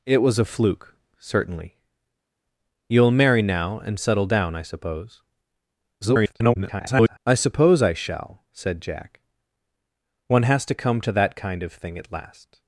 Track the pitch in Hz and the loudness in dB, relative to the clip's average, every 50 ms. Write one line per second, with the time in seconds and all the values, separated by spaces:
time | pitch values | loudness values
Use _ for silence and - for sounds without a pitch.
0 | _ 127 135 127 120 135 110 113 110 - - - 113 101 87 - - - _ _ | _ 2 2 4 4 4 2 2 0 -2 0 0 0 0 0 -2 -10 -20 _ _
1 | _ _ _ _ - - - 104 - - 87 80 82 90 _ _ _ _ _ _ | _ _ _ _ -12 -2 -2 -2 -2 -2 -8 -12 -12 -14 _ _ _ _ _ _
2 | _ _ _ _ _ _ _ _ _ _ _ _ _ _ _ _ _ _ 117 120 | _ _ _ _ _ _ _ _ _ _ _ _ _ _ _ _ _ _ 4 4
3 | 120 120 123 131 139 135 123 113 104 98 95 87 85 90 107 - - 104 104 95 | 6 6 4 4 4 4 4 2 2 0 0 -2 -2 -4 -6 -8 -8 -8 -8 -4
4 | - 120 107 101 101 95 110 104 92 85 82 82 80 - - 85 - 85 80 78 | -2 0 0 0 0 0 0 0 0 -2 -4 -8 -10 -12 -14 -10 -8 -8 -8 -8
5 | - 113 - _ _ _ _ _ _ _ _ _ _ _ _ _ _ _ _ _ | -10 -14 -20 _ _ _ _ _ _ _ _ _ _ _ _ _ _ _ _ _
6 | 101 104 131 220 208 - _ _ 113 117 120 98 98 - - 98 85 - 131 131 | -2 0 2 2 2 0 _ _ 2 2 2 2 -4 -8 -8 -10 -6 -2 2 2
7 | 113 - - _ _ 120 127 117 - 127 - - 151 175 185 151 120 92 82 - | 2 2 0 _ _ 0 0 2 0 -4 2 4 4 4 6 4 2 0 0 -4
8 | - - 82 76 - - 95 _ _ _ _ - - 95 87 82 - - 80 - | -8 -8 -8 -10 -10 -14 -18 _ _ _ _ -8 -8 -6 -6 -6 -8 -10 -10 -10
9 | - - _ _ _ _ _ _ _ _ _ _ _ _ _ _ _ _ _ _ | -12 -18 _ _ _ _ _ _ _ _ _ _ _ _ _ _ _ _ _ _
10 | _ _ _ _ _ _ 123 123 120 123 139 135 - - 135 - - 127 117 117 | _ _ _ _ _ _ 2 4 4 4 2 0 0 -4 -8 -4 -2 -2 -2 0
11 | - 113 98 101 98 98 - - - 98 92 90 87 85 - - - 87 85 - | -2 -2 0 2 0 0 -2 -8 -8 -8 -8 -6 -8 -10 -10 -12 -12 -12 -12 -12
12 | - _ 87 80 - - _ - - _ _ _ _ | -12 _ -12 -12 -12 -14 _ -20 -20 _ _ _ _